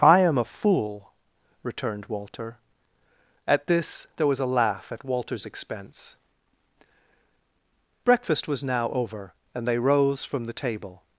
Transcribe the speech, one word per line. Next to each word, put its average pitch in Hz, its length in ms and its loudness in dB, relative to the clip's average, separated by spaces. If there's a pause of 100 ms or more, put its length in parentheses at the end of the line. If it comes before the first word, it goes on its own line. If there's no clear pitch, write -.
"I 165 200 8
am 165 160 4
a 120 80 2
fool," 107 680 -2 (500)
returned 107 460 -6
Walter. 113 500 -8 (920)
At - 200 0
this - 400 -2 (100)
there 151 100 2
was 135 120 0
a 135 60 0
laugh 117 460 0
at 120 140 -12
Walter's 123 400 -4
expense. - 720 -12 (1900)
Breakfast 233 440 2
was 139 160 -2
now 123 260 -2
over, 107 440 -4 (200)
and 120 140 -4
they 120 100 2
rose 139 460 2
from 120 220 -6
the 113 80 -8
table. 98 480 -6 (160)